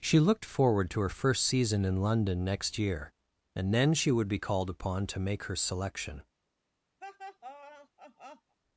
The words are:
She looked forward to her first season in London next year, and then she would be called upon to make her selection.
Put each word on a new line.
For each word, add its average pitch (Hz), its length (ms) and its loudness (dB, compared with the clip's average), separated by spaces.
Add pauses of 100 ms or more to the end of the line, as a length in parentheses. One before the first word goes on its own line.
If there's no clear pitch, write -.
She - 160 6
looked 180 260 4
forward 107 440 2
to - 120 -2
her 95 80 0
first - 360 0
season 107 400 2
in 95 160 2
London 98 420 2
next 95 360 -2
year, 90 340 -4 (420)
and 95 160 0
then 131 220 4
she 156 180 2
would 113 160 2
be 98 120 -2
called 95 300 -2
upon 95 380 -4
to - 120 -6
make 98 240 -2
her 95 120 -6
selection. 92 680 -6 (2500)